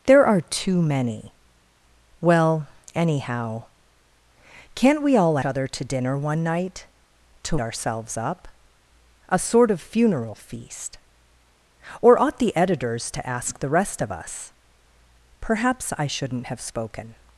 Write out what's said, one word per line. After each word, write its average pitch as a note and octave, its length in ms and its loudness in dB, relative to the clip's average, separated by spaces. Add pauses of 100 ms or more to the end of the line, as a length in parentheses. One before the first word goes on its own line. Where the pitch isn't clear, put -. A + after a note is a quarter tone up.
There C4+ 180 8
are G3+ 160 4
too - 400 -2
many... C3 520 -2 (880)
Well, D#3+ 440 2 (260)
anyhow, A#2+ 680 -2 (1120)
can't D4 260 4
we C#4 160 4
all E3 260 4
other C3+ 240 -2
to - 160 -8
dinner C3 340 -2
one D3+ 240 -2
night, E3+ 460 -4 (560)
to - 180 -2
ourselves A2+ 560 -6
up? B2+ 320 -6 (800)
A F3+ 100 2
sort A#3 320 4
of F3+ 100 -2
funeral D#3 540 0
feast. - 640 -16 (1040)
Or A#3+ 180 8
ought C#4 200 0
the A#3 160 0
editors C3 560 -2
to - 160 -10
ask B2 320 -6
the C#3+ 80 -4
rest E3 340 0
of G#2+ 80 -4
us? - 400 -12 (920)
Perhaps A#3+ 560 -2
I D3 120 -4
shouldn't B2 380 -6
have C3 140 -8
spoken." A2+ 540 -10 (220)